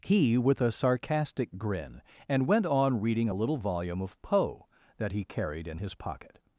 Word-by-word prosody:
he 165 - +5
with 130 +2 +4
a 120 -2 +3
sarcastic 130 - 0
grin, 95 - -5 0.3
and 135 -2 +2
went 210 0 +5
on 135 -5 +3
reading 115 +1 +1
a 100 - -1
little 115 +10 0
volume 90 -4 -3
of 95 0 -8
Poe - - +1 0.3
that 105 -3 -3
he 100 -2 -3
carried 80 +2 -5
in 80 +1 -8
his 95 -1 -7
pocket. - - -11
115 Hz, 180 wpm, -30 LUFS, 95-135 Hz, 0.3 s, he